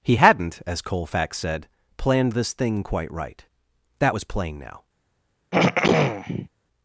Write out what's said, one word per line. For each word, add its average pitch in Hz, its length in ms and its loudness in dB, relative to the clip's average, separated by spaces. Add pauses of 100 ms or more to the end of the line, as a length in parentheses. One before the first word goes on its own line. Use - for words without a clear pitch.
He 120 120 4
hadn't, 117 520 4
as 87 160 -6
Colfax 85 560 -4
said, 80 300 -4 (300)
planned 131 340 2
this 113 220 -2
thing 110 300 -2
quite 85 280 -4
right. 76 340 -10 (540)
That 139 160 2
was - 100 -4
plain 82 360 -6
now. - 240 -18 (2000)